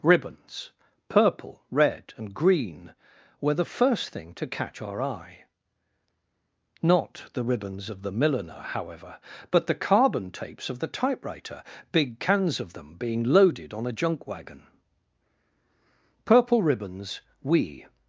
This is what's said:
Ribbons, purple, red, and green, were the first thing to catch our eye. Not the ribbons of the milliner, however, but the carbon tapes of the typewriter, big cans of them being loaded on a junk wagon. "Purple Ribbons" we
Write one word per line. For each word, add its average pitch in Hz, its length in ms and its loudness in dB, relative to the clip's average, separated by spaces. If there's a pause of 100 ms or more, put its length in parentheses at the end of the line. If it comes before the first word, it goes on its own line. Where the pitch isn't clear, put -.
Ribbons, - 680 0 (380)
purple, - 600 2
red, 127 480 0
and 107 160 -8
green, 98 640 0 (460)
were 147 120 2
the 156 120 0
first - 420 2
thing 82 260 -12
to - 120 -6
catch - 340 -6
our 104 220 -6
eye. 104 420 -8 (1400)
Not 165 520 2
the 123 100 -2
ribbons 101 460 -4
of 95 120 -10
the 95 100 -4
milliner, 113 480 -2
however, 87 580 -10 (320)
but - 160 2
the 165 80 0
carbon 190 560 2
tapes - 400 -10
of 123 80 -6
the 147 100 -4
typewriter, - 760 -6 (300)
big 131 260 0
cans 190 420 2
of 87 120 -6
them - 220 -14
being 113 300 -2
loaded 139 500 4
on 110 120 -6
a 123 60 -2
junk 165 340 -2
wagon. 76 400 -12 (1600)
"Purple 240 380 6
Ribbons" 98 580 -2 (220)
we 127 440 0 (240)